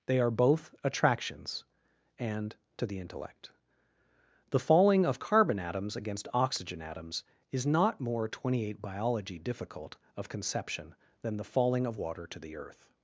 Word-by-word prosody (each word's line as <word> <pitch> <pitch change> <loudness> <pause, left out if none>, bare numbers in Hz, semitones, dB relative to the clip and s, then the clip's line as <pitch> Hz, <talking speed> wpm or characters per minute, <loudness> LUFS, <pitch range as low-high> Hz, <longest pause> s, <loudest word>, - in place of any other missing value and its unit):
They 130 0 +4
are 120 -1 +4
both 145 +7 +4
attractions; - - +1 0.5
and, 105 -2 -4 0.2
to 120 - -2
the 100 -2 -6
intellect, 90 -2 -11 1.0
the 135 - +3
falling 185 +8 +7
of - - 0
carbon 215 - +5
atoms 95 +4 -4
against 100 -1 -6
oxygen 120 -9 0
atoms 80 +1 -7 0.3
is 130 +1 -1
not 170 +6 +4
more 120 -3 -1
twenty 125 +3 -2
eight 105 -3 -4
BIOLOGY 100 -2 -3
difficult 120 +9 -8 0.2
of - - -7
conception - - -4 0.3
than 110 -2 -3
the 105 - -5
falling 125 +1 +2
of 115 -2 -4
water 85 -2 -6
to - - -11
the 80 0 -12
earth. - - -14
115 Hz, 150 wpm, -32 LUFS, 100-130 Hz, 1.0 s, falling